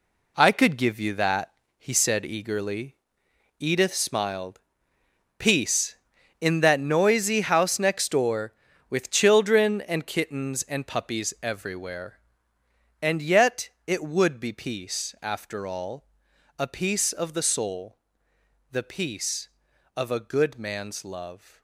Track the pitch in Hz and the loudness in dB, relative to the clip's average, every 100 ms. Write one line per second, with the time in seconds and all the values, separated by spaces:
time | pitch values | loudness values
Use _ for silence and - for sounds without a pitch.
0 | _ _ _ - 160 196 254 127 123 110 | _ _ _ 4 4 6 2 4 -2 0
1 | 107 101 98 95 - _ _ _ - 127 | -4 0 0 0 -4 _ _ _ -4 0
2 | - 107 71 107 107 104 101 101 135 _ | 2 0 -4 -10 -6 -4 -4 -6 -10 _
3 | _ _ _ _ _ _ 151 175 185 - | _ _ _ _ _ _ -2 2 2 0
4 | - 113 101 95 92 - _ _ _ _ | -2 -2 -2 -4 -10 -14 _ _ _ _
5 | _ _ _ _ 220 175 101 - - - | _ _ _ _ 2 4 2 -2 -4 -8
6 | _ _ _ _ 165 165 160 143 143 156 | _ _ _ _ 0 4 6 4 2 4
7 | 202 226 196 220 175 165 180 - 196 190 | 4 4 2 -2 2 2 2 2 0 0
8 | - 143 120 110 110 _ _ _ _ 127 | 0 2 2 0 -6 _ _ _ _ -6
9 | - - 202 214 208 220 214 208 - 165 | -2 4 6 6 6 4 4 0 -2 -4
10 | - 170 156 139 135 131 - 139 135 123 | -2 -2 -2 -4 -4 -6 -6 -6 -4 -6
11 | - 113 104 - 120 104 101 92 90 87 | -4 -4 -4 -6 -6 -6 -8 -10 -10 -10
12 | 92 _ _ _ _ _ _ _ _ _ | -12 _ _ _ _ _ _ _ _ _
13 | 156 165 151 190 240 - - _ - 180 | -2 -2 4 6 6 2 -14 _ -6 -4
14 | 151 170 180 123 117 107 135 104 90 - | -2 2 2 2 -8 -6 -8 -8 -8 -8
15 | - - 107 104 - 104 95 92 92 135 | -8 -10 -8 -6 -6 -8 -6 -6 -8 -10
16 | _ _ _ _ _ - 139 - 185 202 | _ _ _ _ _ -8 -8 -4 -2 0
17 | - - 165 160 - - 104 92 101 _ | -2 -4 -6 -2 -2 -2 -4 -6 -12 _
18 | _ _ _ _ _ _ _ 127 120 - | _ _ _ _ _ _ _ -8 -6 -6
19 | 170 98 - - - _ _ _ _ - | -6 -4 -6 -6 -10 _ _ _ _ -8
20 | 123 120 110 135 151 127 107 101 101 - | -4 -4 -2 0 0 -2 -6 -6 -8 -12
21 | 101 90 87 90 - _ | -12 -10 -12 -14 -20 _